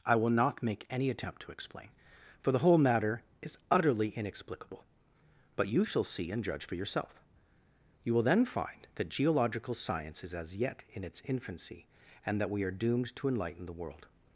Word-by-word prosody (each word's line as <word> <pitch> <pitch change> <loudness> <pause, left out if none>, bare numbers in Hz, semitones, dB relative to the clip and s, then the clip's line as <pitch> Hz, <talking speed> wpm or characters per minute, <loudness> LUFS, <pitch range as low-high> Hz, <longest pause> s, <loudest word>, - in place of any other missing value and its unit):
"I 120 - +6
will 115 +1 +3
not 120 +4 +3
make 110 -3 -3
any 130 +1 0
attempt - - -8
to - - -13
explain; - - -11 0.5
for - - +3
the 130 +5 +2
whole 175 -2 +9
matter 115 -4 +4 0.2
is 155 - -8
utterly 140 -12 +5
inexplicable. 105 -3 -8 0.7
But - - +1
you - - +3
shall - - +1
see 85 0 -4
and 115 +2 -2
judge 100 - -4
for - - -9
yourself. - - -3 0.8
You 115 - +1
will 115 - +5
then 215 - +6
find - - -6
that - - -3
geological 120 -5 +1
science 80 -9 -2
is 90 -1 -10
as 85 +1 -7
yet 125 +6 -3
in 105 -5 -10
its 85 -2 -5
infancy 125 - -6 0.4
and 105 0 0
that 105 - 0
we 100 -1 -1
are 95 - -1
doomed 120 +5 0
to 140 - -3
enlighten 90 -8 -3
the 85 -1 -11
world." 85 -2 -11
115 Hz, 190 wpm, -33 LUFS, 95-130 Hz, 0.8 s, whole